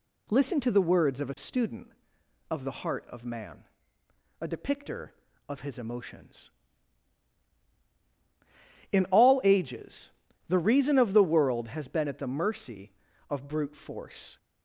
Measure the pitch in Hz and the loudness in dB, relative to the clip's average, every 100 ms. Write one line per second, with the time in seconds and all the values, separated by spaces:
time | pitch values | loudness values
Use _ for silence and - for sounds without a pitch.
0 | _ _ _ 226 277 311 254 196 170 180 | _ _ _ 2 2 0 2 2 4 4
1 | 151 127 131 139 - 254 220 110 - _ | 2 0 -6 -6 -6 -2 -4 -6 -14 _
2 | _ _ _ _ _ 156 131 - 175 131 | _ _ _ _ _ -6 -6 -6 -6 -6
3 | - 120 120 117 95 73 _ _ _ _ | -8 -12 -8 -8 -10 -14 _ _ _ _
4 | _ _ _ _ 165 165 - 285 - 101 | _ _ _ _ -8 -6 -4 -6 -4 -10
5 | 78 _ _ _ - 139 143 131 113 123 | -10 _ _ _ -12 -8 -8 -8 -8 -8
6 | - - - - - _ _ _ _ _ | -10 -16 -20 -20 -20 _ _ _ _ _
7 | _ _ _ _ _ _ _ _ _ _ | _ _ _ _ _ _ _ _ _ _
8 | _ _ _ _ _ _ - _ _ 190 | _ _ _ _ _ _ -20 _ _ 0
9 | 185 190 254 269 196 196 151 120 - - | 4 6 6 6 4 4 2 -10 -12 -14
10 | - _ _ _ - 180 165 269 269 277 | -16 _ _ _ -2 0 4 4 4 4
11 | 226 202 180 160 139 120 117 147 135 165 | 6 4 6 4 2 0 -4 -8 -4 -4
12 | 147 139 127 139 196 214 - 98 101 _ | -4 -4 -6 -2 -2 -4 -10 -12 -16 _
13 | _ _ _ 143 139 151 143 - - 107 | _ _ _ -6 -4 -4 -4 -6 -10 -10
14 | 73 - - - _ _ | -10 -12 -14 -14 _ _